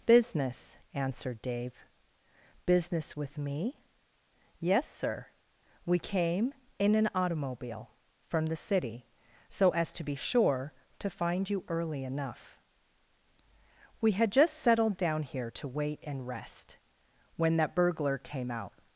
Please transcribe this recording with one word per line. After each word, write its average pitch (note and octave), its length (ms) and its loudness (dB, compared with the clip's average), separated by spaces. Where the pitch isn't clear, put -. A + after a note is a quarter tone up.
"Business," E3+ 720 4
answered C3 480 -4
Dave. B2 320 -4
"Business F3 500 2
with D3 220 -6
me?" D3 440 -4
"Yes, F#3 280 2
sir. - 400 -4
We F3 140 2
came F#3+ 540 0
in G#3 160 4
an G#3+ 180 2
automobile C3 800 -4
from D#3+ 200 0
the D#3+ 80 -2
city, C3 500 -2
so F#3 220 4
as E3+ 220 0
to - 100 -8
be C#3 120 -2
sure D3 580 0
to G3+ 100 -4
find F3+ 400 -2
you G3+ 180 -2
early E3 360 -4
enough. C3 540 -6
We A3 140 4
had G3+ 180 2
just D4+ 260 4
settled A3 400 2
down D#3 260 0
here B2+ 280 -6
to - 160 -8
wait D3 360 -4
and C3+ 240 -6
rest, - 500 -8
when E3 220 2
that D#3 180 0
burglar D#3+ 420 2
came B2+ 320 -6
out." A2+ 320 -8